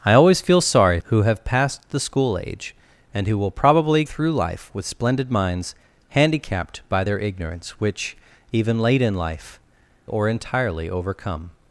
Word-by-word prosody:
I 105 - +5
always 170 +8 +8
feel 180 -1 +5
sorry 90 - +5
who 110 -2 +2
have 110 0 +1
passed 140 +2 0
the 140 - -3
school 135 -3 -1
age - - -10 0.4
and 100 0 -3
who 110 -1 +1
will 100 -2 -2
probably 155 - +4
through 155 +2 -2
life 135 - -3
with - - -7
splendid 130 +2 -2
minds 90 -5 -2 0.4
handicapped 140 - 0
by 95 0 +1
their 100 0 -2
ignorance 85 -4 -7
which, 105 -4 -3 0.4
even 115 0 0
late 125 +3 +3
in 110 -5 +1
life, 80 -3 -7 0.5
or 105 -1 -1
entirely 115 -7 -3
overcome. 90 -2 -7
110 Hz, 160 wpm, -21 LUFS, 95-135 Hz, 0.5 s, always